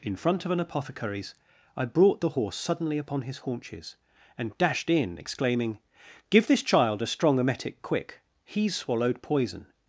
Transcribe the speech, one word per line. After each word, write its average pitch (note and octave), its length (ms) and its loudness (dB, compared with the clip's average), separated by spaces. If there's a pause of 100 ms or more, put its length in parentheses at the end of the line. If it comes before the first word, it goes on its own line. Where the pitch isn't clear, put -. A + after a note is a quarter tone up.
In G#2 140 -4
front F3 320 0
of F3 60 -6
an F3 100 0
apothecary's B2 720 -6 (420)
I C3 80 -2
brought F3 360 4
the E3 100 0
horse G#2+ 260 -2
suddenly D#3 420 -2
upon C#3+ 240 -4
his B2+ 160 -10
haunches, - 580 -10 (400)
and A2+ 220 -6
dashed E3 300 -2
in, A2+ 300 0
exclaiming: A#2+ 640 -2 (520)
"Give A3 160 6
this - 180 2
child A2+ 380 4
a A#2 60 -2
strong C#3+ 320 4
emetic - 420 -2
quick. - 400 -4 (240)
He's G#3 300 -2
swallowed A#2+ 460 -2
poison!" G2+ 460 -2 (220)